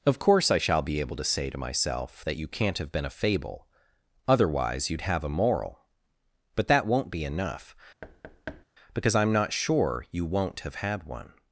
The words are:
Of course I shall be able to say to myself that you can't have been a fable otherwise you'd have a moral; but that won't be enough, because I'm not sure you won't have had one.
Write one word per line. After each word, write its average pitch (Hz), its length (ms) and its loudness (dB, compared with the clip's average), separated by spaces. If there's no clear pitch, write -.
Of 135 140 4
course 196 320 4
I 92 80 6
shall 80 240 4
be 73 180 -2
able 71 160 -4
to - 80 -6
say 67 280 -2
to 67 80 -8
myself 64 640 -4
that 71 140 -2
you 78 100 -6
can't 101 300 -2
have 73 140 -6
been 73 140 -2
a 67 60 -6
fable - 540 -2
otherwise 73 600 2
you'd 80 180 -2
have 80 140 0
a 76 60 -4
moral; 80 500 0
but - 140 -2
that 143 180 4
won't 120 240 0
be 80 160 -4
enough, 76 500 -6
because 110 200 2
I'm 107 160 4
not 110 220 2
sure 80 580 0
you 87 140 -2
won't 92 360 -2
have - 160 -8
had 101 260 -6
one. 62 300 -12